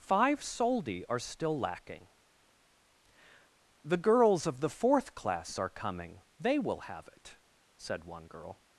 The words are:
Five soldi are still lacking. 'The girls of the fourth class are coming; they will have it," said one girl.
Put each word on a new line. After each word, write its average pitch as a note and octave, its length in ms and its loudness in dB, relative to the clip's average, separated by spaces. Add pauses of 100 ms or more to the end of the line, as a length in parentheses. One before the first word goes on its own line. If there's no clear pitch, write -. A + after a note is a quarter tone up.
Five B3 400 2
soldi E3+ 680 -2
are A#2+ 120 0
still D#3 400 -4
lacking. F2+ 480 -6 (1800)
'The E3 140 0
girls G#3+ 500 6
of B2+ 120 -4
the D3+ 100 0
fourth C4 440 2
class F2 460 -4
are F#2+ 100 0
coming; F2+ 540 -8 (180)
they B3 180 0
will A#2+ 240 -2
have E2+ 320 -12
it," - 220 -20 (400)
said E2+ 280 -8
one E2 220 -14
girl. E2 360 -16 (160)